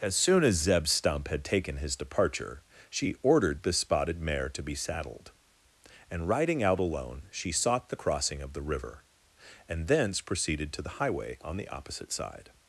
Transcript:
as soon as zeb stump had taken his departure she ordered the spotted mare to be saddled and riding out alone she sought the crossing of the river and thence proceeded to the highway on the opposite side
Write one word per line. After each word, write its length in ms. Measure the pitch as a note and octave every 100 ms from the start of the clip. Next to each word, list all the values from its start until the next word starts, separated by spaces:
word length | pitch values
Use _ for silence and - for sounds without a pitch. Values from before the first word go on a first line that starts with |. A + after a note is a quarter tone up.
as 140 | G2+
soon 280 | - - F#3
as 120 | C#3+
zeb 320 | E2+ E2 F2 D#2+
stump 400 | - F2 D2 C#2
had 160 | D2
taken 340 | - G2+ F#2 C#2
his 180 | D2
departure 680 | - D2 - F#2 - G#1 - _ - -
she 260 | - C3+ -
ordered 400 | C3 D#3 F2+ D2
the 100 | F#2
spotted 480 | E2+ - D#2+ C#2+ E2
mare 300 | D#2+ C#2+ C2+
to 140 | -
be 100 | C#2+
saddled 580 | C#2+ - E2 A#1+ G#1 - _ _ _ _ _ - - -
and 180 | E2+ E2
riding 360 | A#2+ E3 D#3
out 160 | G2 F#2
alone 480 | F2+ D2 B1 B1+ -
she 220 | - F2+
sought 380 | - A#2+ B2 -
the 60 |
crossing 480 | - - C#2+ - C#2+
of 120 | C#2
the 80 | D2
river 420 | D2 C#2 A1+ - _ _ _ _ - - -
and 200 | E2 E2
thence 340 | D#3 G#2+ F#2
proceeded 500 | - F#2+ - D#2 D2+
to 100 | -
the 160 | D2 -
highway 360 | C#3 D#2+ A#1 -
on 160 | D#2 F#2
the 100 | -
opposite 460 | C2+ - - -
side 380 | - G1+ G1+ - _